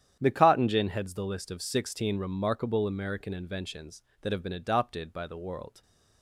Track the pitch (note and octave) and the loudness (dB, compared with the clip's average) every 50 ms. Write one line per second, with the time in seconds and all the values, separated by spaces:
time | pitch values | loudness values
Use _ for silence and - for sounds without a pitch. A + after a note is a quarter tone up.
0 | _ _ _ _ C3+ C3+ - - D#3+ E3 D3+ C#3 B2 A2 G#2 A2 G#2 F#2+ F2+ G#2+ | _ _ _ _ 2 2 6 8 8 8 8 6 4 4 4 4 2 2 -2 -4
1 | G2+ F#2 F2+ G#2+ G2 F#2+ G2 F#2 - - F#2 F2 - - - B2+ A#2 - - - | -6 -6 -6 -6 -4 -4 -4 -6 -6 -10 -10 -8 -6 0 0 0 0 -2 -4 -2
2 | A2+ G#2+ G2+ G2 F#2+ F#2 F#2 F#2+ G2+ G#2+ A2+ - - A#2 A2+ A2 G#2 G2+ G2 G2 | 0 0 0 0 -2 -4 -2 0 0 0 0 0 -2 0 2 2 2 0 -2 -4
3 | G2 G2 G2+ G2 - G#2 F#2+ F2+ F2+ F2 G2 F#2 F2+ - - E2 D#2 D#2+ - - | -4 -4 -6 -6 -6 -6 -6 -6 -6 -6 -6 -6 -6 -8 -10 -12 -14 -14 -16 -20
4 | _ _ _ _ - A2 G#2 F#2 E2+ F#2+ F2+ F2+ E2+ - A2 A#2+ A#2+ _ - F2 | _ _ _ _ -2 -2 -2 -2 -2 -6 -6 -6 -2 2 2 2 2 _ -6 -8
5 | D#2+ E2 - F2 E2+ E2+ E2 E2+ F2 F#2 F2+ - - - _ - _ _ _ _ | -8 -8 -8 -8 -8 -8 -8 -8 -8 -8 -8 -8 -10 -14 _ -20 _ _ _ _
6 | _ _ _ _ | _ _ _ _